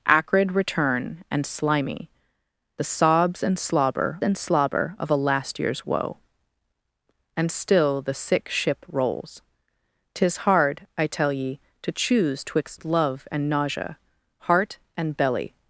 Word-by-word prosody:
Acrid 185 +5 +5
return 165 -4 0
and 145 0 0
slimy, 150 -2 -1 0.7
The - - -2
sobs 170 +3 +3
and 190 -1 +1
slobber 145 0 0
and 200 -1 +2
slobber 170 0 +1
of - - -6
a 150 - +5
last 140 -1 0
years - - -3
woe. - - -2 1.2
And 165 0 0
still 150 -7 +2
the 135 +1 -3
sick - - -1
ship - - -1
rolls. - - -3 0.7
'Tis 180 -2 +1
hard, 185 -1 +3
I 155 -1 +2
tell 145 -2 0
ye, 135 +1 -5 0.2
To 170 - -4
choose 165 - +1
'twixt 155 +1 -4
love 155 -5 0
and 145 -1 -1
nausea, 145 -1 -2 0.4
heart 175 +4 +2 0.2
and 160 -4 -4
belly. 135 -3 0
155 Hz, 135 wpm, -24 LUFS, 140-175 Hz, 1.2 s, Acrid